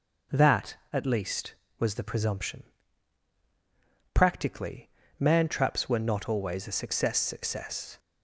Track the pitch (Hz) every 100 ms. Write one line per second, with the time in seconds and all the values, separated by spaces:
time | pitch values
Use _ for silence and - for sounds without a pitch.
0 | _ _ _ 135 147 104 - - _ 139
1 | 135 117 98 - - - _ _ 113 104
2 | 107 113 107 98 - - - _ _ _
3 | _ _ _ _ _ _ _ _ _ _
4 | _ - 180 - 147 - 90 87 - _
5 | _ _ 139 165 165 - 131 - - 117
6 | 113 101 - 107 95 92 107 - 113 -
7 | 123 - - - - - - - - -
8 | _ _